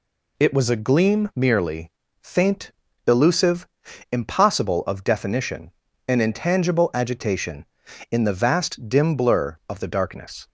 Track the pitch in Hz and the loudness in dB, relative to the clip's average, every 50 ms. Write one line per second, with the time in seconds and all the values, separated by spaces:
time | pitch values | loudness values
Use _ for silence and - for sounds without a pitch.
0 | _ _ _ _ _ _ _ _ 147 151 - 135 127 113 120 110 107 - 135 165 | _ _ _ _ _ _ _ _ 0 2 2 2 2 2 0 0 2 2 2 4
1 | 185 196 208 214 208 202 _ 123 131 127 117 104 87 80 78 80 80 - _ _ | 4 2 2 0 -2 -4 _ 0 2 2 2 2 0 -2 -4 -8 -10 -14 _ _
2 | _ _ _ _ _ - - 180 180 196 202 - - - _ _ _ _ _ _ | _ _ _ _ _ -2 0 2 2 2 0 -2 -8 -20 _ _ _ _ _ _
3 | _ - 120 123 139 170 170 - - 175 175 175 - _ _ _ _ - - - | _ 2 4 6 4 4 4 4 2 0 0 -2 -8 _ _ _ _ -20 -20 -20
4 | - _ - 123 113 - - - 196 214 - - 113 95 90 85 - - 98 98 | -8 _ -4 -4 -4 -4 2 4 4 4 4 0 -2 0 0 0 0 -2 -6 -2
5 | 98 120 113 - - 101 107 131 127 - 80 67 - - _ _ _ _ _ _ | 0 0 0 0 0 -4 -4 -4 -4 -6 -8 -10 -12 -18 _ _ _ _ _ _
6 | _ - 127 120 113 110 107 - - 170 180 190 170 175 170 165 170 - - 120 | _ 0 0 2 2 0 -2 -2 -2 0 0 2 0 0 2 2 0 0 0 -2
7 | 123 113 123 123 - 110 95 87 - 87 76 73 82 _ _ _ _ - - - | -2 -2 -4 -4 -2 -2 -2 -2 -4 -8 -10 -12 -16 _ _ _ _ -20 -20 -20
8 | - _ - 120 113 104 95 95 117 120 147 180 170 - - - 131 104 120 139 | -8 _ -2 0 0 0 0 0 0 0 2 0 -2 -6 -8 -10 -8 0 2 2
9 | 151 165 156 123 123 123 110 87 73 73 - _ _ - 101 - - 90 - 98 | 2 2 0 0 2 2 2 2 0 -4 -8 _ _ -12 -8 -8 -6 -4 -2 -2
10 | 92 87 - - - - - - - _ | -4 -4 -6 -16 -16 -16 -18 -20 -20 _